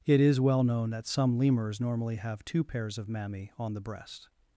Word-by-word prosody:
It 145 -3 +7
is 140 -1 +6
well 130 0 +4
known 115 -2 +1
that 115 0 -6
some 130 -3 +2
Lemurs 120 -5 +2
normally 115 -2 -2
have 110 -2 -8
two 165 -1 0
pairs 115 -5 -6
of 110 -2 -8
mammae 100 -2 -7
on 115 -2 -5
the 105 - -7
breast. 105 +1 -12
115 Hz, 210 wpm, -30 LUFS, 110-130 Hz, -, It